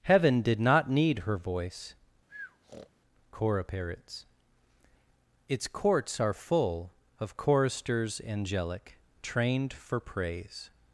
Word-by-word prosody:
Heaven 165 -10 +7
did 115 -1 +2
not 130 +5 +6
need 150 +3 +3
her 105 -1 -2
voice; 90 0 -7 1.4
cora 105 -4 0
parrots 90 -2 -9 1.2
its 135 - -2
courts 205 -9 +1
are 105 -3 +2
full 90 - -1 0.3
Of 110 -2 -7
choristers 120 -6 +1
angelic 100 -5 -5 0.2
trained 130 +2 0
for 125 - -5
praise. 85 -5 -7
110 Hz, 100 wpm, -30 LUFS, 95-135 Hz, 1.4 s, Heaven